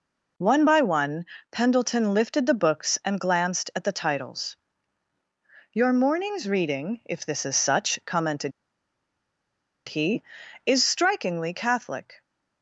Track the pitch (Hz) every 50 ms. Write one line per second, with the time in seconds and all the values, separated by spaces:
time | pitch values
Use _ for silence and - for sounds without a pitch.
0 | _ _ _ _ _ _ _ _ 175 202 262 302 311 311 311 311 277 190 160 147
1 | 143 143 147 160 175 - - - _ _ - - 233 254 247 254 240 - - 233
2 | 226 202 196 208 233 - - 302 254 269 294 208 - 160 151 - - - - -
3 | - 196 202 185 185 185 180 175 175 180 180 - - - _ - - 208 190 -
4 | - 160 147 135 131 123 - - - - - _ _ _ _ _ _ _ _ _
5 | _ _ _ _ _ _ _ _ _ _ - - _ _ _ 214 240 254 254 247
6 | 254 277 302 349 392 415 415 381 240 196 196 190 175 147 139 135 143 185 240 233
7 | _ - 175 - - - 147 - - 139 131 - - - 139 - - - - -
8 | _ - - 170 160 160 147 143 - 143 - _ _ _ _ _ _ _ _ _
9 | _ _ _ _ _ _ _ _ _ _ _ _ _ _ _ _ _ - - 156
10 | 151 175 233 311 _ - - - - - - - _ - 262 262 - - - -
11 | 339 370 415 - - 185 175 165 165 165 175 - 208 240 247 233 - - 139 120
12 | - _ - - _ _ _ _ _ _ _ _